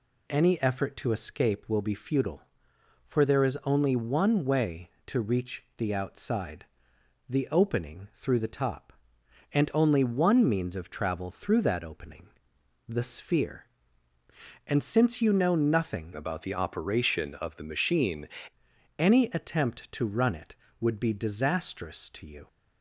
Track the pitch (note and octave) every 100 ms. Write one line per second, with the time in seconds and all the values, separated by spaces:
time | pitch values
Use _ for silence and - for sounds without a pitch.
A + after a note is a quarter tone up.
0 | _ _ _ C#3+ F3 F3+ C3 B2+ C#3 -
1 | B2 G#2+ - - B2 G2+ - G#2+ G2+ G2+
2 | - D3 B2 D2 _ _ _ _ _ _
3 | _ D3+ C#3 C#3 C3+ C3 - C#3+ C#3+ B2+
4 | A2+ C#3 G3+ A3 C3 C3+ G#2 E2 F2+ _
5 | - B2+ G#2+ B2 B2 - _ - A2 G2+
6 | G2 - - A2 E2 D#2 - _ _ _
7 | _ _ - C3 - D#3+ G3+ G#2 D2+ E2
8 | G2+ - - A#2+ A2 - B2+ D#2+ - _
9 | _ _ _ - _ C#3+ D3 D#3 D#3 C#3+
10 | B2+ A#2 F3 B3 F#3 G2 F2+ F#2 F2 -
11 | F#2+ F2 F2+ - - A3+ D#3+ F2 E2 D2+
12 | D2+ D2+ - _ _ _ _ _ - A#2
13 | B2 - - E3 G2+ - _ _ _ _
14 | _ _ _ - - - - C#3+ - A3+
15 | A#3 - A3 G3 F3+ E3+ D3 E3 D#3+ F2+
16 | D#2+ D2+ D#2 D#2+ F#2+ F#2+ F2+ - E2 A2+
17 | A#2 - D2 D2 E2 - D2+ D#2 - E3+
18 | A2 D2+ C#2+ - - _ _ _ _ -
19 | E3 B3 A#3+ D#3 - E3 C3 - - -
20 | A2+ G#2 B2+ D#2+ - - _ _ A#2 G#2+
21 | A#2 G#2 A2 G2+ C3+ F3 - - D#2+ -
22 | - - D#2 C#2+ - _ _ _